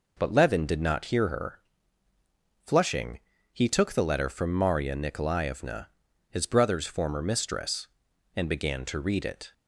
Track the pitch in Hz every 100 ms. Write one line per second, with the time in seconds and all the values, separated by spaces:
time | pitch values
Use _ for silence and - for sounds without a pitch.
0 | _ _ 87 123 160 95 78 78 80 78
1 | - 120 101 71 - - _ _ _ _
2 | _ _ _ _ _ _ - 156 180 69
3 | 60 58 _ _ _ - 120 - 202 -
4 | 82 69 67 - 87 90 95 78 69 67
5 | 73 - 76 85 73 65 65 57 - _
6 | _ _ _ 90 - 120 120 87 - -
7 | 78 73 85 113 - 50 - - - _
8 | _ _ _ - 85 78 78 67 64 78
9 | 80 98 - 50 - _